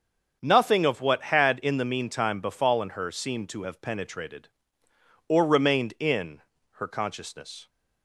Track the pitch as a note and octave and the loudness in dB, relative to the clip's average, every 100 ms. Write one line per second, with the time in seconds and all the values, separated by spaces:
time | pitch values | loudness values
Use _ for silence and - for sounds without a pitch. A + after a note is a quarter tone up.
0 | _ _ _ _ C3+ A3 A#3 G3+ D#3 A#2 | _ _ _ _ 4 4 6 4 4 2
1 | C3 B2 - D#3 C#3 B2+ C#3+ C#3 B2 B2+ | 0 0 2 4 4 2 -2 -2 -2 -4
2 | A#2+ - A2 G2+ G2 - C3 A#2+ G2 G2+ | -4 -2 -2 -2 -6 -2 0 0 -2 -8
3 | F2+ - C#3 A#2+ F#2+ A2 F#2 E2+ - G#2+ | -8 -8 -6 -6 -8 -10 -10 -10 -8 -8
4 | F2+ - D#2+ D2 _ _ _ _ _ _ | -8 -10 -12 -14 _ _ _ _ _ _
5 | _ _ _ D#3+ D#3+ D3 C#3+ C#3 A#2 - | _ _ _ 2 6 4 4 2 -2 -4
6 | D#3 A#2+ E2+ D2 _ _ _ _ G2 - | 0 0 -2 -12 _ _ _ _ -8 -6
7 | G#2 - E2 - C#2+ - - _ _ _ | -6 -8 -14 -16 -16 -18 -20 _ _ _